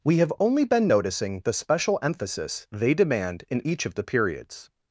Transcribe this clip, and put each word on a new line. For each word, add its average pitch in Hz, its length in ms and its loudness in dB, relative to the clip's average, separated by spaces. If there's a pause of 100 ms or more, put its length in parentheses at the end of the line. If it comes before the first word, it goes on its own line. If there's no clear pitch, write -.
We 165 140 4
have 165 220 4
only 262 260 2
been 233 240 2
noticing 98 540 0
the 117 100 0
special - 500 0
emphasis 98 680 -6
they 117 220 0
demand 110 560 0
in 123 160 -4
each 165 220 -4
of 92 80 -8
the 104 80 -4
periods. 98 680 -4 (220)